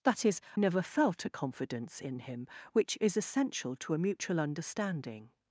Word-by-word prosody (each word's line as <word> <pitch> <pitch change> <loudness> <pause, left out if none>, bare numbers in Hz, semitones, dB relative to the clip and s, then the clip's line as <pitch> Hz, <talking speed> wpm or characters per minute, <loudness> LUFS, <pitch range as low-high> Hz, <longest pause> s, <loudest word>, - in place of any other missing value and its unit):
That 250 -4 +4
is, 205 -5 +4
never 190 -3 +4
felt 205 - +2
a - - -3
confidence 130 -4 -5
in 130 -2 -6
him 125 -1 -9 0.3
which 220 -2 +4
is 215 -2 +4
essential 215 - 0
to 160 - -2
a - - 0
mutual 185 -1 +1
understanding. 150 - -3
165 Hz, 165 wpm, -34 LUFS, 130-205 Hz, 0.3 s, That